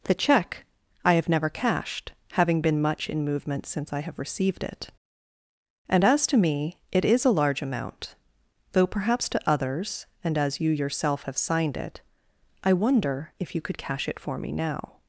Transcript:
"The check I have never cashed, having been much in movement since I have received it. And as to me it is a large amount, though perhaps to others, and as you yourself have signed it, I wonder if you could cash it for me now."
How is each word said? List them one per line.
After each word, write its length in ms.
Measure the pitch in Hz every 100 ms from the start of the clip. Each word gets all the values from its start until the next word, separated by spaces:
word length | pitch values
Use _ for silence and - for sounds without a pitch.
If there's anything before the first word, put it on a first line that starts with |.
"The 120 | -
check 500 | 185 - 262 - - _ _ _ _
I 80 | 180
have 160 | 170 165
never 200 | 165 156
cashed, 640 | - 247 160 - - - - _
having 300 | - 170 165
been 200 | 160 151
much 280 | 151 156 -
in 160 | 156
movement 400 | 147 143 - 143
since 280 | - - 147
I 60 | 143
have 160 | 151 -
received 440 | 139 - 190 -
it. 260 | - - - _ _ _ _ _ _ _ _ _ -
And 160 | 185
as 220 | 196 294 -
to 100 | 247
me 400 | 170 143 151 - _
it 140 | 185
is 200 | 180 247
a 60 | 269
large 300 | 180 147 135
amount, 540 | 139 123 110 - - - _ _ _ _ _
though 160 | 185 185
perhaps 420 | 208 196 240 -
to 200 | - -
others, 560 | 147 131 143 208 - - _
and 140 | 170 151
as 220 | 143 -
you 100 | 160
yourself 540 | 151 139 - 151 143
have 140 | - -
signed 380 | - 165 160 -
it, 260 | - - _ _ _ _ _ _
I 120 | 190
wonder 580 | 185 220 269 147 135 156 _
if 160 | 175 160
you 60 |
could 160 | - -
cash 300 | - 139 -
it 120 | -
for 180 | - 135
me 140 | -
now." 420 | 151 160 143 50 -